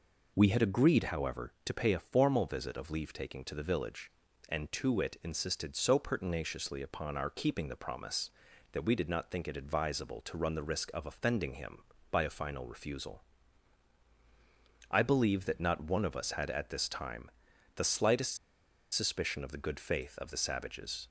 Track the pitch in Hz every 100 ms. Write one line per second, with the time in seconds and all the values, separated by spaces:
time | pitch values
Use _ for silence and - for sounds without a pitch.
0 | _ _ _ - 101 117 107 101 147 139
1 | - 78 67 - 62 _ - - 117 90
2 | - 127 139 131 85 67 69 - 71 80
3 | 76 - 67 65 65 73 78 82 57 -
4 | - _ _ _ - 82 76 - 131 110
5 | 69 - 87 78 92 - 76 - - 139
6 | - 123 92 82 78 76 - 69 67 -
7 | 76 71 71 - 151 - 73 62 - 62
8 | 52 - - _ - - _ 73 82 -
9 | 80 82 - 90 80 71 69 76 78 71
10 | 73 57 - 82 80 78 73 76 - 76
11 | 73 - 120 117 73 - 55 50 - -
12 | - 90 78 - 76 69 62 - 73 69
13 | - - _ _ _ _ _ _ _ _
14 | _ _ _ - _ _ _ _ - 98
15 | 117 139 113 98 - - 85 85 78 90
16 | 95 65 - - 71 65 - 69 - -
17 | 67 58 62 _ _ _ _ - - -
18 | 107 120 131 - _ _ _ _ _ -
19 | - - 82 - 69 71 78 71 - 76
20 | - - - - - 65 - - - -
21 | -